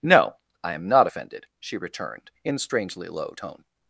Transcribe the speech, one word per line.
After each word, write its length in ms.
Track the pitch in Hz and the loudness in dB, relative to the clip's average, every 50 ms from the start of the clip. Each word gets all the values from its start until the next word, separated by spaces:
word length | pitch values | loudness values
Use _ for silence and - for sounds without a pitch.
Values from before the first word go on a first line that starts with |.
| - | 6
"No, 340 | 160 185 143 67 - - _ _ _ _ _ - | 8 6 6 6 4 -6 _ _ _ _ _ -8
I 100 | 85 80 | -8 -8
am 140 | 78 85 | -6 -2
not 200 | 95 123 135 - | 4 6 6 6
offended," 440 | - - - - - - - - _ _ _ | 4 0 -8 -12 -12 -16 -18 -18 _ _ _
she 180 | - - 120 | -14 -10 -10
returned 520 | 92 87 82 - - 90 60 55 - _ - _ _ _ | -8 -10 -10 -10 -10 -12 -12 -12 -16 _ -20 _ _ _
in 140 | 156 143 | -6 -6
strangely 500 | 135 - - - 117 101 90 - 90 87 | -6 -6 -2 -2 -4 -4 -4 -10 -12 -12
low 260 | 85 82 80 76 - - | -10 -8 -8 -8 -8 -10
tone. 280 | - - 82 71 73 _ _ _ _ _ | -12 -14 -14 -14 -16 _ _ _ _ _